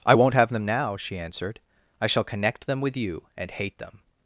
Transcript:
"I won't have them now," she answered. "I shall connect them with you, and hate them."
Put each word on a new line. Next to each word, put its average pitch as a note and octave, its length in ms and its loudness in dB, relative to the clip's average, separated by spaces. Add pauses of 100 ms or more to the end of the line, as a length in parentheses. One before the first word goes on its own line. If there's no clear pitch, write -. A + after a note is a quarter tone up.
"I B2 120 8
won't A#2+ 180 6
have A#2 160 4
them A2+ 160 -4
now," A2 320 -2
she G2 200 -10
answered. F2+ 420 -8 (400)
"I A2 80 0
shall A2+ 160 2
connect G#2 420 -4
them C3+ 160 -2
with C3+ 160 -2
you, G2 300 -6 (100)
and F#2 140 -8
hate - 260 -6
them." - 220 -16 (260)